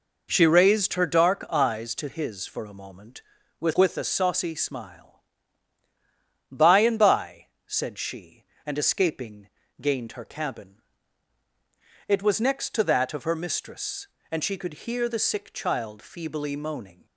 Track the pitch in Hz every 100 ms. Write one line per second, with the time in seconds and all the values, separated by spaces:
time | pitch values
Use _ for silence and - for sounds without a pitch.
0 | _ _ _ - 165 170 190 214 185 180
1 | 170 165 170 196 - 156 131 110 117 -
2 | 143 160 143 98 - - 107 98 98 92
3 | 107 131 _ _ _ _ 165 151 185 -
4 | 127 - 185 - 170 160 - 135 98 80
5 | - _ _ _ _ _ _ _ _ _
6 | _ _ _ _ _ 127 160 196 226 220
7 | 202 113 87 85 _ _ _ - 131 101
8 | - 117 85 - _ _ - 143 - -
9 | 180 - 117 104 101 _ _ - 143 135
10 | 117 - 110 - 151 113 98 101 _ _
11 | _ _ _ _ _ _ _ _ _ _
12 | - 202 202 202 240 269 - - 160 135
13 | 127 147 151 165 170 - - 95 - -
14 | - _ _ 165 - 190 175 - - 240
15 | 240 220 - 202 - - 185 139 113 107
16 | - 170 160 147 147 143 151 147 95 -
17 | _